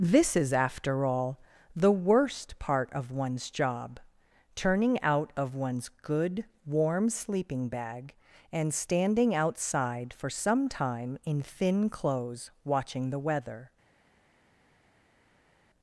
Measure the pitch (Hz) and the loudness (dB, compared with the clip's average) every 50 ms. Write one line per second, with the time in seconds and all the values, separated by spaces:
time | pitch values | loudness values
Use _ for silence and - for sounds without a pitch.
0 | 190 170 202 294 339 - - 175 143 127 135 131 131 127 - - - 139 135 135 | 4 8 8 6 6 6 2 2 2 2 2 2 2 0 -2 -4 -2 -2 0 2
1 | 139 135 127 127 127 127 131 - - - - - - _ - 165 180 202 208 190 | 2 2 2 0 -2 -2 -6 -8 -16 -20 -20 -20 -20 _ -2 4 4 4 4 4
2 | 175 185 214 254 285 254 - - - - - - - - 143 131 127 - - 139 | 4 6 6 6 6 2 -2 -10 -12 -14 -14 -10 -2 0 0 0 0 -2 -4 -6
3 | 127 123 127 135 135 127 127 123 - - - - 147 131 120 120 120 120 123 - | -6 -4 -4 -4 -2 -2 -4 -4 -6 -8 -2 -2 0 0 0 -4 -8 -10 -14 -16
4 | - - _ _ _ _ _ _ _ _ _ - - 190 185 196 226 247 254 - | -20 -20 _ _ _ _ _ _ _ _ _ -2 2 2 2 4 2 2 2 2
5 | - 151 147 147 156 - - - 139 127 131 135 135 131 127 123 117 - _ _ | 2 2 2 2 0 -2 -4 -4 -4 -4 -2 -4 -4 -2 -2 -4 -6 -8 _ _
6 | - - 151 151 165 180 180 214 220 - _ _ _ 147 143 156 156 156 165 185 | -6 -2 0 0 0 -2 -2 -6 -8 -10 _ _ _ -2 0 0 2 2 2 2
7 | 214 233 220 - - - 202 190 180 - 139 127 127 120 123 120 120 113 117 123 | 0 0 0 -2 -6 -4 -4 -4 -4 -4 -4 -4 -4 -4 -4 -6 -6 -6 -8 -10
8 | 131 143 - _ _ _ - - - _ - 165 156 156 151 - - - 180 175 | -12 -16 -18 _ _ _ -20 -20 -16 _ -4 -2 -2 -2 -2 -4 -2 0 2 2
9 | 185 196 214 226 247 240 185 156 156 165 156 - - - - 147 127 123 120 120 | 2 2 4 4 2 2 2 2 0 0 0 -4 -6 -2 0 0 0 0 -2 -6
10 | 123 123 - - - 135 - - - 202 226 262 277 262 - - 147 127 120 117 | -8 -10 -10 -8 -8 -6 -6 -2 0 2 2 2 0 -2 -2 -2 -2 -2 -2 -4
11 | 123 123 131 - - 165 151 147 139 - - - 190 185 185 202 214 214 - - | -6 -8 -8 -8 -4 -2 -2 -2 -2 -6 -4 0 0 2 2 2 0 0 -2 -2
12 | - 147 135 127 120 120 120 117 - - _ _ _ 143 139 135 127 - - 135 | -2 0 0 0 -2 -6 -8 -12 -14 -18 _ _ _ -2 -2 -2 -2 -4 -6 -4
13 | 131 131 135 143 139 160 151 147 120 117 113 113 131 - _ _ _ _ _ _ | -4 -4 -4 -4 -2 -2 -2 -2 -4 -6 -14 -14 -16 -20 _ _ _ _ _ _
14 | _ _ _ _ _ _ _ _ _ _ _ _ _ _ _ _ _ _ _ _ | _ _ _ _ _ _ _ _ _ _ _ _ _ _ _ _ _ _ _ _
15 | _ _ _ _ _ _ _ _ _ _ _ _ _ _ _ _ | _ _ _ _ _ _ _ _ _ _ _ _ _ _ _ _